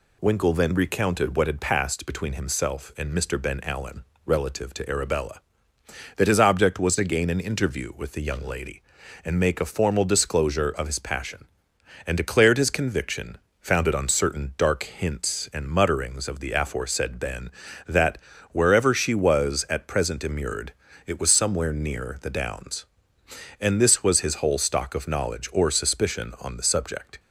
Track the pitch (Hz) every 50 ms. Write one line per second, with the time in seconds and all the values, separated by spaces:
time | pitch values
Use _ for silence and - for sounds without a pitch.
0 | _ _ _ _ - 104 110 101 95 87 82 82 87 80 90 92 90 - - -
1 | 110 92 87 - - 64 67 78 78 78 73 71 - - - 71 69 73 - -
2 | - - - - - 73 67 71 65 67 - - 85 71 69 67 - - - -
3 | 76 71 76 87 - - - 69 67 71 67 69 - - 67 67 67 62 - -
4 | - _ _ _ _ - 80 76 69 67 69 - 62 62 - - - - 71 69
5 | 67 67 76 71 64 57 - - _ _ _ _ _ _ _ _ _ - - -
6 | - - - - 98 95 110 101 113 101 98 92 104 95 - - 92 90 85 -
7 | 101 87 80 82 85 85 85 92 - 107 113 98 101 80 65 65 62 57 - -
8 | 71 73 - 80 73 73 67 65 67 65 65 65 65 - - - _ _ _ -
9 | - - - - _ 82 82 90 92 90 87 - 82 - - - 107 104 101 104
10 | 98 92 101 95 - - - 85 78 76 73 78 73 71 - - 78 76 73 -
11 | - - 71 65 64 - - - - _ _ _ _ _ _ _ _ _ - -
12 | - - 82 92 - - - 123 113 113 120 139 139 131 - - 143 127 101 76
13 | 65 - - - 53 60 - - _ _ _ _ _ - 95 85 80 76 - 69
14 | 67 65 - - 98 - - 78 69 67 65 - 85 78 76 - - - - -
15 | 95 82 73 67 - - - - - - - 76 69 69 80 92 98 92 78 67
16 | 64 60 64 67 65 65 67 67 69 64 57 71 71 - - 64 64 60 - -
17 | 65 62 62 62 69 67 64 60 64 62 _ - - - - - - - 82 87
18 | 82 - - - _ - - - - _ - 85 85 87 101 113 123 135 120 -
19 | - - 120 104 92 87 78 73 71 71 71 71 - - 80 76 - - - 101
20 | 87 82 80 69 - 76 73 73 71 60 55 53 60 62 - _ _ _ - -
21 | _ - 82 71 85 - - - 110 107 98 85 82 80 76 76 76 76 67 62
22 | 64 64 65 67 - 71 65 - 65 57 50 50 - - - - - _ _ _
23 | _ _ _ _ _ - - - - - - _ 104 104 101 104 120 120 - -
24 | - 98 87 - - 78 - - - 76 71 67 - - - 67 62 - - 71
25 | - 80 78 73 65 58 58 58 65 - - 95 87 76 - - - - - -
26 | 110 95 - - 57 58 - - - 67 64 58 - - - 85 - - - -
27 | - _ - - _ _